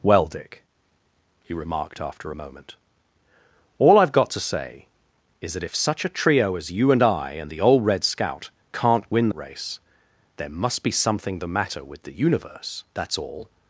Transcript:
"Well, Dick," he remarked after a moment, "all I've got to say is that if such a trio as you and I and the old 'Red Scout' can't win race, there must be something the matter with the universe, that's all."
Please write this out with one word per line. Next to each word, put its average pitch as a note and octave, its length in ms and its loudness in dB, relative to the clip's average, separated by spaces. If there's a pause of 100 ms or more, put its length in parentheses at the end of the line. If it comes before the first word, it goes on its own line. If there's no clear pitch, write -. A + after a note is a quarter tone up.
"Well, G2 220 6
Dick," - 380 -16 (800)
he - 100 -10
remarked D#2+ 480 -4
after D2+ 300 -8
a D2+ 60 -8
moment, C#2+ 420 -14 (1000)
"all F3+ 200 8
I've E3 140 4
got C3 180 4
to - 80 -6
say C2+ 480 -8 (540)
is F2 140 -10
that F2 80 -6
if E2 120 -10
such - 300 -4
a F3+ 40 -4
trio A#2+ 460 2
as E2+ 160 -8
you A#2 200 2
and B2 120 6
I D2+ 300 2
and D2+ 180 -10
the D#2 80 -10
old A#2 260 6
'Red G2+ 200 2
Scout' - 460 -6 (200)
can't A#2 400 2
win A2+ 220 2
race, C#2 460 -12 (580)
there D2+ 120 -6
must F2+ 320 -4
be A2+ 100 -2
something G2+ 460 -2
the F2 100 -8
matter F2 360 -4
with C#2+ 200 -16
the C#2 80 -14
universe, - 720 -2 (100)
that's - 240 -6
all." D2+ 300 -12 (220)